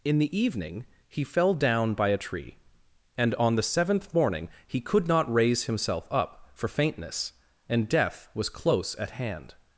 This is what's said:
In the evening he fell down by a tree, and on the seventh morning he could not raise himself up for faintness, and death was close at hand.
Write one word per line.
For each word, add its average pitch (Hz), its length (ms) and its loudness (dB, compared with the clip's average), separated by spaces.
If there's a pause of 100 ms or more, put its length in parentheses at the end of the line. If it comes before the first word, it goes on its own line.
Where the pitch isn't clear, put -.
In 151 140 2
the 151 180 2
evening 120 500 -2 (220)
he - 160 -4
fell 180 300 2
down 117 400 2
by 101 160 2
a 101 80 4
tree, - 400 -10 (600)
and 117 180 2
on 117 200 2
the 110 80 2
seventh 190 500 -2
morning 98 360 0 (180)
he 127 140 -4
could 202 260 2
not 165 240 2
raise 117 340 4
himself 104 440 -2
up - 460 -4
for - 120 -4
faintness, - 680 -4 (340)
and 117 220 0
death 131 440 -2
was 107 160 -4
close - 460 -2
at 104 160 -8
hand. 87 440 -8 (240)